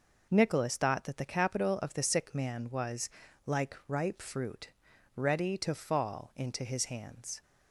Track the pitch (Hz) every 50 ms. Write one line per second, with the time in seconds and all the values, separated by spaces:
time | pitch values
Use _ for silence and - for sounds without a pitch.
0 | _ _ _ _ _ _ 185 202 226 220 - 143 120 123 - - 143 131 135 -
1 | - - 139 - 139 - - 180 180 190 - 202 196 190 196 - - 147 - -
2 | 135 - - 165 - - - 143 131 127 120 120 117 117 131 131 123 120 117 120
3 | - - - - - - - _ _ - 143 139 139 135 - - _ - 143 143
4 | 160 190 196 - - - - 135 127 107 - _ - - _ _ _ _ - _
5 | _ _ _ 123 131 143 151 160 175 185 196 190 - 170 151 - - - 160 147
6 | 123 107 95 - - - _ - 135 127 - - 131 117 131 127 - - 127 113
7 | 104 95 - 117 - - - - _ _ _ _ _ _